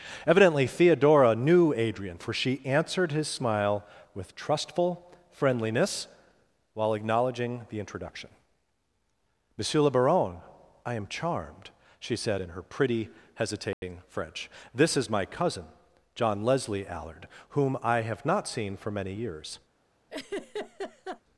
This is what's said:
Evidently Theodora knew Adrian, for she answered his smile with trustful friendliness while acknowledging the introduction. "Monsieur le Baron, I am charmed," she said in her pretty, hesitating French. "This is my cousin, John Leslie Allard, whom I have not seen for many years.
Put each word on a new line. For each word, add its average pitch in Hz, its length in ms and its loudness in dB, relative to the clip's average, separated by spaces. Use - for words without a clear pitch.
Evidently 160 400 6
Theodora 147 680 6
knew 156 380 4
Adrian, 101 440 -2
for - 160 -8
she 127 320 -2
answered 160 460 0
his 151 160 -2
smile 104 580 -2
with - 220 -12
trustful - 760 -4
friendliness 123 760 0
while 110 200 0
acknowledging 117 760 -2
the 107 100 -6
introduction. - 500 -12
"Monsieur 147 240 0
le 147 100 4
Baron, 127 460 2
I 120 100 -4
am 104 120 -6
charmed," 95 640 -8
she - 160 -4
said 98 260 -4
in 90 120 -8
her 87 120 -12
pretty, 117 460 -2
hesitating 98 760 -6
French. - 420 -10
"This 151 220 4
is 117 120 0
my 104 160 0
cousin, 117 420 -4
John 107 280 0
Leslie 113 440 0
Allard, 85 420 -12
whom 135 300 0
I 117 200 2
have 110 240 -6
not 185 220 0
seen 101 280 -6
for - 140 -10
many 98 240 -6
years. 98 480 -10